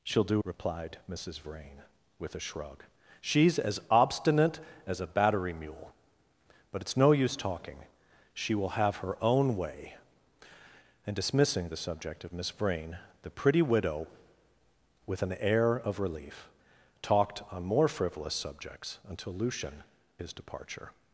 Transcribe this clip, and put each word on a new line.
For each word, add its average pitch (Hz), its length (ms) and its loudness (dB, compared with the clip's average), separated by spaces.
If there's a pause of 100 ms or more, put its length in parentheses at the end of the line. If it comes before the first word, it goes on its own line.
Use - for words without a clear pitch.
"She'll - 200 2
do," 104 200 2
replied 82 540 -6 (100)
Missus 85 300 -10
Vrain, 73 440 -14 (360)
with 82 160 -6
a 82 60 -8
shrug. 73 440 -10 (380)
"She's 156 360 6
as 104 220 -2 (100)
obstinate 151 680 6 (260)
as 92 140 -4
a 90 60 -4
battery 101 480 2
mule; 78 400 -12 (800)
but 95 100 -4
it's - 140 -4
no 135 160 8
use 135 240 2
talking, - 500 -8 (480)
she - 200 -2
will 98 260 0
have 104 180 2
her 92 260 -6
own 127 320 4
way," 76 400 -8 (1080)
and 101 100 -4
dismissing 98 540 2
the 80 60 -6
subject 80 480 -8
of 87 100 -12
Miss 87 160 -6
Vrain, 85 480 -4 (240)
the - 80 -12
pretty 156 320 2
widow, 90 460 0 (1000)
with 95 160 -2
an 92 120 -2
air 113 420 2
of 101 220 -4
relief, 78 520 -6 (500)
talked - 500 2
on 90 140 -8
more 120 240 2
frivolous 80 460 -4
subjects - 720 -10
until 92 260 -10
Lucian 90 500 -4 (340)
his 85 160 -12
departure. - 580 -12 (220)